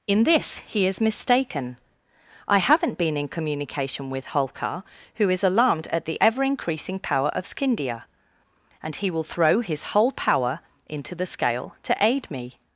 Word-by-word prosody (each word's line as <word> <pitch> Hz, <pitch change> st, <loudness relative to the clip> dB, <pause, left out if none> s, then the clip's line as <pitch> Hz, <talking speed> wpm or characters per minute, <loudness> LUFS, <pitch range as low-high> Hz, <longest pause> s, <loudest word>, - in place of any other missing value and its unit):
"In 205 Hz, +2 st, +4 dB
this 320 Hz, +3 st, +3 dB
he 205 Hz, -4 st, 0 dB
is 190 Hz, 0 st, 0 dB
mistaken. 220 Hz, -, +1 dB, 0.7 s
I 200 Hz, -, +5 dB
haven't 305 Hz, -, +3 dB
been 160 Hz, -3 st, 0 dB
in 145 Hz, 0 st, -2 dB
communication 145 Hz, -3 st, -4 dB
with 135 Hz, 0 st, -6 dB
Holkar, 140 Hz, +5 st, -3 dB, 0.3 s
who 210 Hz, -3 st, +2 dB
is 185 Hz, +1 st, 0 dB
alarmed 190 Hz, -4 st, +3 dB
at 165 Hz, -1 st, -2 dB
the 160 Hz, -, -4 dB
ever 235 Hz, +5 st, +4 dB
increasing 190 Hz, -, -2 dB
power 140 Hz, -6 st, 0 dB
of 180 Hz, -, -3 dB
Scindia; 145 Hz, -, -2 dB, 0.8 s
and 155 Hz, -1 st, -6 dB
he 195 Hz, -2 st, -2 dB
will 160 Hz, -1 st, -2 dB
throw 165 Hz, +6 st, +3 dB
his 160 Hz, -9 st, -3 dB
whole 220 Hz, +5 st, +5 dB
power 125 Hz, -, 0 dB, 0.3 s
into 150 Hz, +3 st, -6 dB
the 180 Hz, +1 st, -2 dB
scale, 125 Hz, -8 st, -2 dB
to -, -, +1 dB
aid 240 Hz, +6 st, +2 dB
me. 125 Hz, -2 st, -8 dB
175 Hz, 165 wpm, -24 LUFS, 145-220 Hz, 0.8 s, I